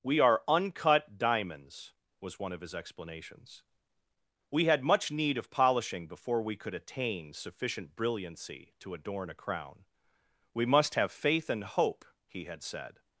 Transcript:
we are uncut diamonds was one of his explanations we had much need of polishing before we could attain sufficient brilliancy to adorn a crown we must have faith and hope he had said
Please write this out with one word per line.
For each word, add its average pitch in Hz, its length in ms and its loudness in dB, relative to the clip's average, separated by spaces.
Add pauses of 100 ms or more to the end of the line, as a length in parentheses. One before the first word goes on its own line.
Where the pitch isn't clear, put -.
we 143 160 2
are 123 280 8
uncut 151 720 4
diamonds 95 720 -2 (260)
was 92 200 -10
one 95 120 -6
of 87 100 -8
his 85 120 -10
explanations - 880 -12 (880)
we 160 160 2
had 151 180 4
much 170 280 2
need 147 260 0
of - 140 -6
polishing 120 560 2
before 113 340 -2
we 110 140 -4
could 104 180 -8
attain 90 600 -6
sufficient - 640 -8
brilliancy 92 840 -6
to 92 160 -8
adorn 95 340 -6
a 80 60 -12
crown 78 500 -8 (720)
we 117 100 2
must 143 300 4
have 104 160 2
faith 156 400 -2
and 110 120 -4
hope 120 400 -2 (240)
he 87 180 -10
had 80 180 -12
said - 380 -12 (180)